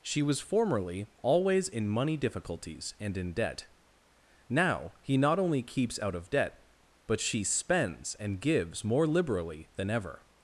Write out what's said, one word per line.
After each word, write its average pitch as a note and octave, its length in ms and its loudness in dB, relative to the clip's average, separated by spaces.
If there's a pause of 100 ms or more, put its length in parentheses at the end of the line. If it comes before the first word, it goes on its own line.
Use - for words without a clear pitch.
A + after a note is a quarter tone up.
She - 200 -2
was C#3+ 200 2
formerly G#2 720 0 (100)
always F#3 480 4
in A2 180 -2
money C3+ 300 2
difficulties F2 840 -6
and G2 180 -4
in F2+ 160 -4
debt; F2+ 340 -4 (800)
now, A#2+ 540 0
he C3+ 160 2
not D3 200 4
only E3 240 2
keeps - 380 -4
out G2 160 -2
of F2 140 -10
debt, - 440 -2 (320)
but A2 140 0
she G#2+ 240 -2
spends F#2 720 0
and G2+ 260 -6
gives A2 420 0
more B2+ 220 2
liberally F#2+ 720 -2
than G2 140 -2
ever." G#2 360 -4 (180)